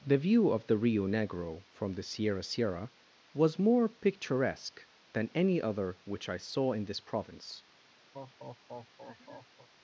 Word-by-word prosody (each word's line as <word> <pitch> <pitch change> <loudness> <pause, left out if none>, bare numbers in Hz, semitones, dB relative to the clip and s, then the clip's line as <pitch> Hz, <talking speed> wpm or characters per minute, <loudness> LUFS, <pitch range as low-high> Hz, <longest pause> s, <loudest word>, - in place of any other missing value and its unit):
The 140 -1 +5
view 205 +9 +5
of 110 - 0
the 110 - +3
Rio 110 -4 +2
Negro 90 -6 -3
from 100 -3 -6
the - - -7
Sierra 105 -3 -2
Sierra 95 -5 -2 0.5
was 160 +3 +3
more 230 +4 +6
picturesque 195 - -2 0.3
than 110 +1 -1
any 175 0 +3
other 95 -4 -3
which 100 0 -7
I 90 - -4
saw 130 +6 -1
in 105 -1 -4
this - - -5
province. - - -8
110 Hz, 135 wpm, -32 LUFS, 100-160 Hz, 0.5 s, more